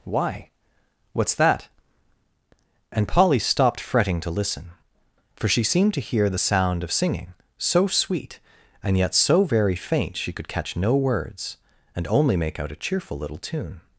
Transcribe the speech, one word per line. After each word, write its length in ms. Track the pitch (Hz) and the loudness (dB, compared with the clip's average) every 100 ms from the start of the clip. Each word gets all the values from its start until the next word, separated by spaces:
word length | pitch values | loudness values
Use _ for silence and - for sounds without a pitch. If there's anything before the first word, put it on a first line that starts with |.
Why, 460 | - 110 165 95 - _ _ _ _ _ _ | -2 -2 -2 -6 -14 _ _ _ _ _ _
what's 220 | 120 107 | -2 -2
that?" 320 | - 160 - - _ _ _ _ _ _ _ _ _ _ _ _ | 2 2 2 -4 _ _ _ _ _ _ _ _ _ _ _ _
And 160 | 110 104 | -2 2
Polly 320 | 170 185 127 | 4 4 4
stopped 400 | - - 127 - | 0 2 2 2
fretting 400 | - 123 98 85 | 0 0 2 -2
to 100 | 87 | -2
listen; 400 | 87 101 - 85 - _ _ _ _ _ | -2 -4 -6 -12 -20 _ _ _ _ _
for 120 | _ 107 | _ -2
she 160 | - | 0
seemed 300 | 110 175 208 | 2 2 2
to 140 | 151 - | 0 -2
hear 220 | 113 104 | 2 2
the 100 | 92 | 0
sound 440 | - 98 92 87 | 0 2 2 0
of 100 | 85 | -2
singing, 420 | - 180 110 - - _ _ | -2 -2 -2 -8 -18 _ _
so 280 | - 175 196 | 0 2 2
sweet, 540 | - - 185 - - _ _ _ _ | 0 -2 -4 -6 -18 _ _ _ _
and 140 | 101 95 | 0 2
yet 180 | 90 | 2
so 300 | - - 170 | 0 4 4
very 320 | 180 113 101 90 | 4 2 2 0
faint 400 | - 160 80 - | -2 -2 -2 -6
she 160 | - | -8
could 160 | 85 80 | -8 -6
catch 260 | - 78 | -6 -4
no 220 | 87 98 139 | -2 0 2
words, 600 | 135 107 76 - - - _ _ _ | 2 -2 -4 -10 -14 -14 _ _ _
and 140 | - 85 | -8 0
only 280 | 117 151 90 | 2 4 2
make 220 | 80 - | 0 -4
out 140 | 73 | -8
a 100 | 76 | -8
cheerful 360 | - 185 - 71 | -6 -6 -4 -8
little 200 | 73 76 | -8 -8
tune. 440 | - 160 87 87 _ | -8 -8 -8 -12 _